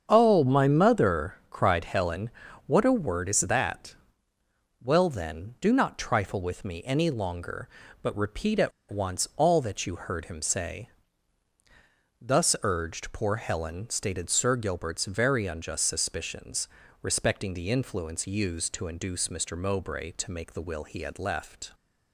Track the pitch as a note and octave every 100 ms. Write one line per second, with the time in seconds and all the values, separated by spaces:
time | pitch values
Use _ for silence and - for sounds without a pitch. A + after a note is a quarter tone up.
0 | - G#3+ A3+ G3 B2+ C#3 C#3 D3 G#3 A#3
1 | G#2+ E2 D2+ - _ - G#2+ E2+ - G2
2 | F2 E2+ A#2 - - - - D#3+ B3+ B3+
3 | C#3 F2 F#2 G#2+ - A#2 G2 - - -
4 | _ _ _ _ _ _ _ _ A#2+ E3
5 | F#3 A#2 D#2+ D#2+ G2+ A#2+ G3 C4 G3 -
6 | - A2+ F#2+ G#2 F2+ - G2+ E2+ B2 C#3
7 | E3 A#2 F#2+ F2 E2+ - - - - -
8 | B2 G2+ G#2 - G#3 G#3 D#3+ _ _ G2+
9 | F#2+ F2+ - - D#3+ E3 A#2+ - - F2
10 | - F2 - E2 - G2 E2+ F2 A2 _
11 | _ _ _ _ _ _ _ - _ _
12 | _ _ A#2 D3 E3+ - G#2+ E2+ E2 -
13 | - - G#2 A2 - F2 D#2+ E2+ A#2 -
14 | G#2+ F2+ F2 - B2 B2+ G#2 F2 E2 E2+
15 | - G2 B2+ C3 F#2+ E2 D#2+ D#2 - -
16 | - E2 - - - - - - - _
17 | - - A#2 - G2+ F2+ F2 B2+ B2+ G2
18 | D#2+ E2 - G2+ G2 E2 - - F2 E2+
19 | G2 F2 - E2+ - E2+ F#2+ G2 E2+ C#2+
20 | D2+ - - E2+ D#2+ - E2 D#2 D2+ F2+
21 | D2 - F#2+ D#2 - - - _ _ _
22 | _